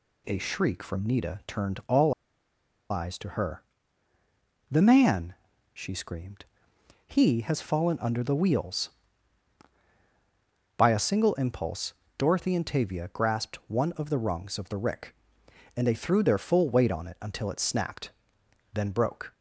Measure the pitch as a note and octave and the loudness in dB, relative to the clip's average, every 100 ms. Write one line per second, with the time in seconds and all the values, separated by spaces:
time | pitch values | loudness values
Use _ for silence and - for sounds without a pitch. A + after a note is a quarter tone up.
0 | _ _ - G2 - - F#3+ F2+ - F#2+ | _ _ -6 -4 -4 -2 -2 -2 -6 -4
1 | G#2+ B2+ E2 G2 - - G2 F#2 - C3 | 0 -2 -2 -8 -8 -4 -4 -4 0 2
2 | D#3 - _ _ _ _ _ _ _ F#2+ | 4 0 _ _ _ _ _ _ _ -6
3 | F2 - G2 A2 F2+ D2+ _ _ _ _ | -4 -8 -8 -4 -4 -4 _ _ _ _
4 | _ _ _ _ _ _ _ C#3+ G#3 C4 | _ _ _ _ _ _ _ 4 8 8
5 | A#3+ F#2+ F2 - _ _ _ - - F#2+ | 6 2 -4 -14 _ _ _ -14 -8 -8
6 | - E2+ F2+ G2+ - _ _ _ _ _ | -6 -8 -10 -16 -20 _ _ _ _ _
7 | _ - A#3 A2+ G#2+ D#3 - D#3 E3+ E3 | _ 2 4 4 0 -4 0 0 0 0
8 | A#2 A#2+ B2 C#3+ F#3+ B2 - - - _ | -2 -2 0 0 2 0 -2 -8 -8 _
9 | _ _ _ _ _ _ - _ _ _ | _ _ _ _ _ _ -20 _ _ _
10 | _ _ _ _ _ _ _ - A#2 G#2+ | _ _ _ _ _ _ _ 4 4 4
11 | - G3+ A3 - B2+ - E2 F#2+ - _ | 0 2 2 0 -4 -4 -8 -6 -10 _
12 | _ - C#3 F3 F#3 F3+ D#3+ C#3+ G#2 F#2 | _ -2 2 2 0 -2 0 0 0 -4
13 | F2 - A2+ A2 - - _ G#2+ D#3 E3+ | -8 0 0 0 -4 -12 _ -2 -2 -2
14 | D3 C#3+ A2 E2+ G2+ - F#2+ G2+ A2+ - | -4 -2 0 -4 -6 -10 -8 -4 -2 -4
15 | - _ _ _ - - - - B2 A2+ | -14 _ _ _ -20 -20 -10 0 0 0
16 | - G3 G3 G2+ - F3+ D#3+ B2 A#2+ E2+ | 0 2 4 2 2 2 4 4 2 0
17 | F2 - G#2 - G#2 F2+ - A#2+ F#2 - | -6 -10 -10 -6 -6 -4 -2 -2 -4 -8
18 | - _ _ _ _ _ _ G#2 G2+ G2 | -16 _ _ _ _ _ _ -4 -2 0
19 | A#2 - - _ | 0 -2 -16 _